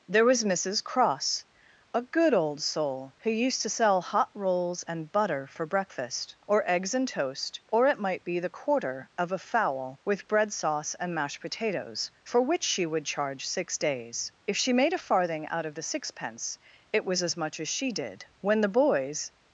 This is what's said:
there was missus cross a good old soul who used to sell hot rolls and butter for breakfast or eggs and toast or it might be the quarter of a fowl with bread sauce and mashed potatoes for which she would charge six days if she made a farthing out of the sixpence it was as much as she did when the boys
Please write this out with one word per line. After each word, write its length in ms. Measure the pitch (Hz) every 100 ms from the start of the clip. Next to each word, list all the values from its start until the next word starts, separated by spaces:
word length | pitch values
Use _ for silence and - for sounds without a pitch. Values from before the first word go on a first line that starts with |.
| -
there 180 | 208
was 180 | 233 254
missus 380 | 214 175 190 214
cross 640 | - 254 214 135 - - - _ _ _ _
a 80 | 240
good 320 | 247 330 330
old 260 | 214 156 147
soul 540 | - 160 147 131 135 _
who 100 | 220
used 320 | 220 254 -
to 80 | 220
sell 320 | - 220 185
hot 300 | 180 208 240
rolls 480 | 208 190 180 175 175
and 320 | - 165 156
butter 340 | 208 208 143 135
for 200 | - 156
breakfast 720 | 196 196 - 120 - - - -
or 180 | 208 -
eggs 280 | 180 190
and 120 | 254 254
toast 540 | - 135 139 - - _
or 160 | 220 269
it 140 | 262
might 240 | 202 180
be 160 | - 175
the 80 | 180
quarter 640 | - - 285 156 131 - -
of 120 | 175
a 40 | 185
fowl 600 | - 233 185 135 131 135 -
with 200 | 196 -
bread 280 | 214 214
sauce 400 | - 160 151 156
and 200 | - 180
mashed 280 | 165 143 -
potatoes 720 | 170 - 226 165 - - - _
for 160 | - 240
which 240 | 254 349
she 220 | - - 165
would 180 | 156
charge 420 | 147 - 139 135 -
six 300 | - 170 -
days 560 | 160 131 117 - - _ -
if 80 | 208
she 160 | 254
made 220 | 247 294
a 40 | 349
farthing 480 | - 208 175 160 156
out 160 | 165 160
of 80 |
the 80 | 151
sixpence 760 | - 302 - - 131 113 - - - - _
it 100 | 214
was 180 | 196 185
as 140 | 175 170
much 240 | 156 -
as 80 | 156
she 240 | - 269
did 320 | 196 123 92 - _
when 220 | 190 214
the 100 | 208
boys 600 | 220 285 156 135 156 - _ _